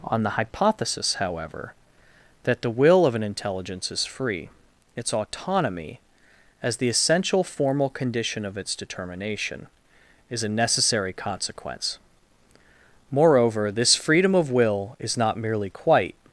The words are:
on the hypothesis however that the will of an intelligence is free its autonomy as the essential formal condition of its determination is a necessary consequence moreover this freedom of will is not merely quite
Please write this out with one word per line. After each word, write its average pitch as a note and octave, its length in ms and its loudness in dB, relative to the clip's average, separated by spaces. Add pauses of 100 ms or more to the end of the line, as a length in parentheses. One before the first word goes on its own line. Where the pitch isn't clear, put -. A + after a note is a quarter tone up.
on A2+ 200 0
the G#2 80 0
hypothesis - 880 -2
however E2 540 -6 (720)
that B2 180 0
the B2 100 -2
will D#3+ 340 6
of B2 100 2
an A2 80 0
intelligence F#2+ 680 -6
is - 140 -4
free G2+ 460 -6 (440)
its - 180 -6
autonomy A2+ 880 -4 (600)
as B2 160 -2
the B2 120 0
essential F3+ 540 2
formal C#3 460 0
condition A#2 560 -4
of G2 120 -8
its - 180 -6
determination F#2+ 920 -8 (600)
is A2+ 140 -4
a G#2+ 60 -2
necessary A2 640 0
consequence - 840 -8 (1080)
moreover A#2 640 4
this A2+ 240 2
freedom F#3 400 2
of D#3+ 160 2
will G#2+ 480 2
is - 180 -6
not A2 200 2
merely A2 320 -2
quite A#2 480 2 (180)